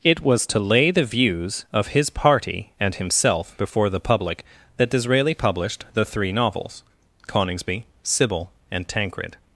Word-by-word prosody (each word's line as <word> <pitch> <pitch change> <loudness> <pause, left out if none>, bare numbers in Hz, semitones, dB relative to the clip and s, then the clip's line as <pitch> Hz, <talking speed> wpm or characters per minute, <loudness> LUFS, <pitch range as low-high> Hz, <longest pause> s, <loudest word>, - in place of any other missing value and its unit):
It 165 -1 +5
was 125 -6 +3
to 110 - +1
lay 115 - +5
the 180 -4 +3
views 110 -7 0
of 105 -1 0
his 145 0 +2
party 125 -8 +1
and 100 -2 0
himself 90 -3 +1
before 105 -1 0
the 95 -2 -3
public 90 -3 -1 0.3
that 125 -1 +3
Disraeli 130 +5 +2
published 90 - -2
the 110 - +1
three 105 -3 -3
novels, 115 +1 -2 0.4
Coningsby, 90 +2 -2 0.2
Sybil, - - 0 0.2
and 90 -1 -5
Tancred. 100 -4 -5
110 Hz, 150 wpm, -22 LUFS, 95-125 Hz, 0.4 s, It